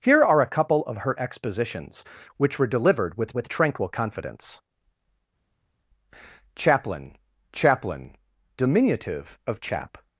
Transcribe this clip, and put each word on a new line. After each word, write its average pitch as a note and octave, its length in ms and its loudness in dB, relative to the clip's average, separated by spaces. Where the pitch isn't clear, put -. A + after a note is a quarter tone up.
Here C#4+ 220 6
are D#3 160 6
a B2 80 2
couple D#3 380 2
of A2+ 100 -8
her C3 220 -2
expositions A2+ 840 -6
which C#3 200 2
were C#3 80 2
delivered A2+ 540 0
with A2+ 160 -4
with A#2+ 120 -4
tranquil C#3 420 0
confidence: C#2+ 720 -8
"Chaplain G2 640 -2
chaplain, F2+ 640 0
diminutive B2+ 920 0
of A2+ 140 -6
chap. - 360 -8